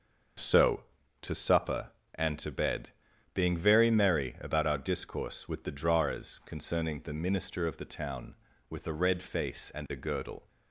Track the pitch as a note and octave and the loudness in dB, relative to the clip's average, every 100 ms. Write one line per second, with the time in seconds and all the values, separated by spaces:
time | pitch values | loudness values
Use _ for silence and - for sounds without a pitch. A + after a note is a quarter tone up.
0 | _ _ _ - - F2 C2 A1+ - _ | _ _ _ -2 4 6 6 2 -10 _
1 | _ _ - E2 - F2 - B1 A1 _ | _ _ -6 -4 2 2 2 -6 -6 _
2 | _ - D#2+ D2+ D#2 C#2 D2+ A#1 A#1 _ | _ -4 -2 -2 -6 -2 -2 -2 -8 _
3 | _ _ _ - F2+ F2 F#2+ A2 A#2 A2 | _ _ _ 0 0 4 6 6 6 4
4 | G2+ D#2+ C2 D2 D2 D#2 D2+ C#2+ C#2+ F2+ | 4 2 -2 -8 -2 0 2 0 0 -2
5 | - D#2 B1 - - D#2 - C#2+ E2 E2 | -2 -6 -6 -8 -8 -6 -6 -2 2 4
6 | D2 A#1+ A1+ - - D#2 - E2+ D#2+ D2 | 2 -2 -8 -12 -10 -6 -2 0 -2 -4
7 | D#2+ D2+ F2+ F#2+ - F#2+ E2 - D2+ - | -6 -4 0 0 0 -2 -2 -2 -10 -6
8 | D2 B1+ A1+ - _ _ _ D#2+ - D#2 | -4 -4 -8 -16 _ _ _ -6 -4 0
9 | F2+ F2+ - F2 D2 - - D2+ D2 C#2 | 2 2 -2 -2 -2 -4 -8 -8 -6 -4
10 | D2+ C#2+ C2 G1+ _ _ _ | -2 -2 -4 -10 _ _ _